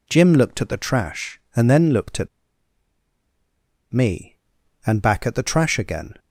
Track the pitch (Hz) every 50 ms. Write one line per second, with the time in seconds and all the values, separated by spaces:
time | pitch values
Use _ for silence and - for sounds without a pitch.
0 | _ _ - 156 175 180 165 139 123 - - - 110 - - - - - 139 123
1 | 95 78 - - - - - _ _ _ _ 120 117 120 131 156 170 160 135 104
2 | - - - - 90 - _ _ _ _ _ _ _ _ _ _ _ _ _ _
3 | _ _ _ _ _ _ _ _ _ _ _ _ _ _ _ _ _ _ - 120
4 | 127 107 87 - - - _ _ _ _ _ _ _ _ _ _ _ 110 110 107
5 | - 113 104 - - 120 - - 123 - - 160 165 151 - - 101 - 85 78
6 | - - - - _ _